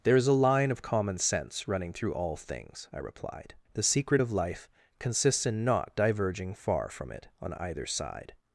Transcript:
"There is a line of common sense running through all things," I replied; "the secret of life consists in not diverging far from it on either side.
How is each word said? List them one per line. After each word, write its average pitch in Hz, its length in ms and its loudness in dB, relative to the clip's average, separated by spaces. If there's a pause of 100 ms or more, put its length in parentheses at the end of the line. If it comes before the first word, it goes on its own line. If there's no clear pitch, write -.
"There 120 120 6
is 127 120 6
a 139 60 6
line 135 380 4
of 120 100 -4
common 101 360 0
sense - 500 -2
running 92 260 -2
through 101 200 -2
all 80 220 -2
things," - 560 -12
I - 80 -10
replied; - 560 -10 (200)
"the 110 100 -2
secret 143 400 4
of 117 120 0
life 87 360 -2 (300)
consists - 480 0
in 110 180 0
not 117 320 0
diverging 98 580 0
far 76 340 -2
from - 240 -10
it - 160 -14 (140)
on 87 120 -6
either 80 320 -6
side. - 480 -8 (220)